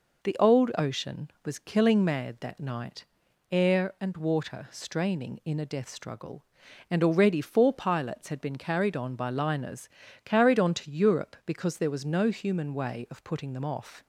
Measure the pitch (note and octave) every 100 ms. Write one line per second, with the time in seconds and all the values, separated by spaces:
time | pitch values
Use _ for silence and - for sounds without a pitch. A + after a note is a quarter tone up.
0 | _ _ G3+ - G#3+ B3 B3 - D3 C3+
1 | - - D3+ _ - - - G#3 A3+ G#3+
2 | F#3 C#3 B2 A#2 A#2+ - C#3 A#2+ B2 -
3 | - _ _ _ _ F3+ F3+ F#3 F#3 -
4 | F#3+ E3+ D#3+ D#3+ - B2+ C3 - - D#3+
5 | F#3+ E3+ A#2+ B2+ - D3+ D3+ C#3+ B2+ -
6 | - A2+ - C3+ _ _ - - - E3+
7 | E3 E3 G#3 E3 - A3+ B3+ C4 F#3+ F3
8 | B2 - - C#3+ C#3+ C#3 - E3+ G3+ D3+
9 | B2+ B2+ B2 B2+ D3+ D3 B2 B2+ - _
10 | - - - G#3+ B3 B3 F3 E3+ - D3
11 | G#3 D#3+ - - - D#3 F3 - D#3 C#3
12 | C#3+ E3+ A3 G3 G3 F3+ D3 C#3 B2+ A#2+
13 | B2 C3 - D#3 C#3 C3 D3 B2+ - -